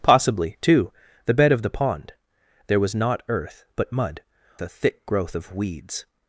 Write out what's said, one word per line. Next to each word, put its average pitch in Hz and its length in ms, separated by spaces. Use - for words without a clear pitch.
Possibly, 113 580
too, 143 300
the 120 80
bed 147 180
of 123 100
the 107 80
pond 95 440
there 101 120
was 98 160
not 117 320
earth 92 380
but - 160
mud; 107 300
a 85 80
thick - 360
growth 98 300
of 85 200
weeds. 90 520